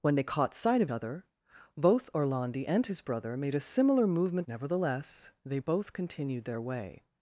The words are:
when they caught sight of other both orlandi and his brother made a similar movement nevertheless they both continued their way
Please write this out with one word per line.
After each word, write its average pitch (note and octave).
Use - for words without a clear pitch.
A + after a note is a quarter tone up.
when D3
they C#3
caught -
sight A#3+
of D3+
other A#2+
both F#3
orlandi C3+
and G#3+
his F#3+
brother A2+
made C#3
a C#3+
similar C4
movement F3
nevertheless C#3
they C3+
both E3
continued C#3
their A#2
way A#2